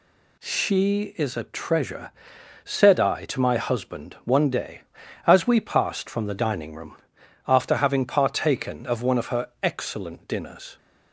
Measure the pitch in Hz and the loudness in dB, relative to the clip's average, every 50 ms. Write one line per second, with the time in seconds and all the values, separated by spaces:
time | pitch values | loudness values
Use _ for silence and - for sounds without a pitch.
0 | _ _ _ _ _ _ _ _ - - - - - - 196 190 190 202 202 202 | _ _ _ _ _ _ _ _ -10 -8 -6 -4 0 2 2 2 4 2 0 0
1 | 208 - - - 156 123 - 123 110 - - - - - 165 160 131 - - - | -2 -6 -4 -4 -4 -2 -2 -6 -8 -8 -10 -12 -2 0 0 0 0 -4 -8 -12
2 | - - _ - - - - - - - - - _ - - - - 202 - 117 | -12 -14 _ -20 -20 -20 -20 -20 -20 -20 -20 -20 _ -10 0 6 6 6 8 6
3 | 101 98 87 78 87 - - 131 127 123 123 110 - - 131 113 - _ - 76 | 2 0 0 -4 -8 -8 -2 0 0 2 2 0 0 -2 -2 -4 -2 _ -12 -12
4 | 73 - - - _ 117 123 143 156 139 123 113 - - 87 - _ _ _ - | -12 -14 -16 -12 _ 0 2 2 4 2 0 -2 -4 -6 -14 -18 _ _ _ -20
5 | - - - - - - 180 185 - 240 240 220 - - - 135 110 87 - - | -20 -20 -20 -2 6 6 6 6 6 4 2 2 2 2 2 2 2 2 -4 -8
6 | - - - 120 110 101 101 101 113 110 107 87 78 80 78 80 82 80 - - | -12 -6 -6 -4 -4 -4 -2 -2 0 0 0 -2 -6 -8 -10 -12 -12 -14 -16 -20
7 | _ _ _ _ - - _ _ _ - 131 131 - - 147 110 143 135 135 135 | _ _ _ _ -20 -20 _ _ _ 2 2 2 4 2 0 2 2 0 2 0
8 | 127 127 - 143 139 135 - - - 160 135 - - - 82 76 123 127 123 110 | -2 0 0 2 2 2 0 -2 0 0 0 0 -4 -10 -10 -10 -4 -4 -4 -2
9 | 120 127 127 123 113 - 127 120 - - _ _ - 175 - - - - - 110 | 0 0 0 0 0 -2 -4 -4 -4 -6 _ _ -4 -4 -4 -4 -10 -8 -8 -8
10 | 95 85 82 - - - 117 101 82 71 87 - - - - _ _ _ _ _ | -8 -8 -10 -12 -8 -6 -6 -6 -6 -8 -14 -16 -18 -18 -20 _ _ _ _ _
11 | _ _ | _ _